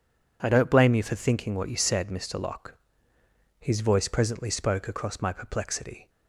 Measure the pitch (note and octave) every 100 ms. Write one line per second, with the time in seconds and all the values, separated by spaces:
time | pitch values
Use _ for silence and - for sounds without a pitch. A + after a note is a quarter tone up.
0 | _ _ _ _ A#2 A#2+ A#2+ C3+ B2+ A#2
1 | - A2 - A#2 - F#2+ - A#2 - G#2
2 | F#2+ F#2 - G2 - - - - _ _
3 | _ _ _ _ _ _ - A2 A2 G2
4 | - - A2+ A2+ A#2 - - F#2+ - -
5 | G2+ - G2 - A2 A2+ - - - -
6 | - _